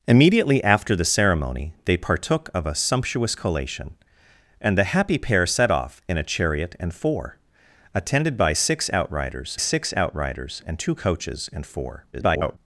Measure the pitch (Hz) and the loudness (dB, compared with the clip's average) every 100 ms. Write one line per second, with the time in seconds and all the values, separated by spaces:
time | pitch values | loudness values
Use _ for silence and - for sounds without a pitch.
0 | - 123 160 226 143 139 104 104 - 95 | 8 8 8 6 2 2 4 2 2 0
1 | 85 - 101 82 65 64 76 - - 90 | 2 2 2 2 -2 -6 -8 -6 0 0
2 | - 90 - 160 - 92 78 76 - 127 | 0 -4 0 -4 -2 -4 -4 -4 -2 -2
3 | - 127 117 - 98 78 65 - - - | -2 -4 -4 -2 -2 -2 -4 -10 -14 -18
4 | _ _ _ _ _ _ 107 98 95 185 | _ _ _ _ _ _ 0 2 2 2
5 | 202 160 - 98 87 - 120 76 64 - | 0 -2 2 2 2 2 2 2 -2 -12
6 | - 85 73 - 82 76 85 - 85 - | -4 -4 -2 -2 0 0 -4 -6 -8 -4
7 | 156 131 - - _ _ _ _ _ 101 | -4 -4 -8 -16 _ _ _ _ _ -6
8 | - 139 156 117 82 76 - 156 - 95 | -2 0 0 2 2 2 0 -2 0 0
9 | - 76 67 64 - - - 160 - - | 0 -4 -4 -6 -10 -6 -2 -2 -2 -2
10 | 87 78 69 67 67 - - 80 - 165 | 0 -2 -4 -6 -10 -12 -8 -6 -4 -2
11 | 98 - - 69 - 78 71 - 64 60 | 0 -2 -4 -8 -10 -10 -10 -8 -10 -12
12 | _ - - 82 80 - | _ -2 0 2 0 -4